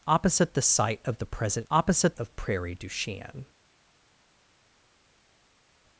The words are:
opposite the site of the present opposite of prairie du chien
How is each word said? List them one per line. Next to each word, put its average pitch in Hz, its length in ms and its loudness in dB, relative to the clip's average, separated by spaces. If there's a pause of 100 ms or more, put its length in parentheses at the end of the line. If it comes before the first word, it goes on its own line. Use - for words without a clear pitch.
opposite 165 460 4
the 135 80 0
site 110 440 2
of 120 140 -4
the - 60 -4
present 113 460 -4
opposite 165 460 2
of - 180 -8
prairie 87 400 -4
du - 140 -12
chien 101 560 -10 (2500)